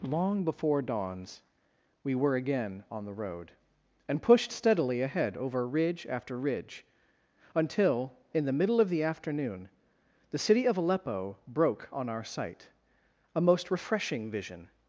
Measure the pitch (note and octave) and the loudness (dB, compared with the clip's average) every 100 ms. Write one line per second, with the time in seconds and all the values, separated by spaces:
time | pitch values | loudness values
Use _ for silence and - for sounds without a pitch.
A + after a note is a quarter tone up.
0 | C3 D#3 F#3+ G3+ E3 D3+ D#3 C#3+ C3 A#2 | -2 0 0 0 -2 0 2 2 2 -2
1 | F#2+ F#2 F2+ - _ _ _ _ _ _ | -2 -6 -10 -16 _ _ _ _ _ _
2 | C#3 B2+ C#3+ C3 C3 C3+ G#2+ F#2+ - A2 | -2 0 2 2 0 -2 -2 -6 -10 -10
3 | G#2 G2+ G2+ F2 E2 - _ _ _ _ | -8 -6 -6 -6 -12 -20 _ _ _ _
4 | - F3+ - A#3 - - A3+ G3 B2+ B2 | -6 -2 6 6 6 0 2 4 2 0
5 | C3+ F#3 A#2 F2+ C3 B2+ B2 D3+ E3 F3 | -2 0 -2 -2 -4 -2 -2 0 0 -2
6 | - B2 - B2 C#3 G#2+ - - _ _ | -6 -8 -6 -4 -2 -2 -6 -18 _ _
7 | _ _ _ _ - E3 D#3+ - F#3+ A#2+ | _ _ _ _ -4 -2 0 2 4 2
8 | C3 - _ D#3+ C#3 C3+ F#3+ A#3 G3+ E3+ | -2 -10 _ -2 0 2 2 4 4 2
9 | D#3 D#3+ - D3 C3 F#2 F#2+ _ _ _ | 0 -2 -4 -2 -2 -6 -12 _ _ _
10 | _ _ _ D3+ - A3 B3+ F#3 E3+ F#3 | _ _ _ -4 4 4 4 2 2 0
11 | C#3 G2 F#2+ F#2+ - B2 D#3+ G#2 - C#3 | -2 -4 -4 -8 -8 2 2 2 -8 -6
12 | B2 A2+ G#2+ - G2 F2 - _ _ _ | -4 -6 -6 -8 -8 -10 -20 _ _ _
13 | _ _ _ E3 F3 F3 - F3+ - G#3+ | _ _ _ 2 4 4 2 -6 -2 -4
14 | - C3 G#2+ G#2 F#2 F2 E2+ _ | -2 -6 -4 -6 -8 -14 -18 _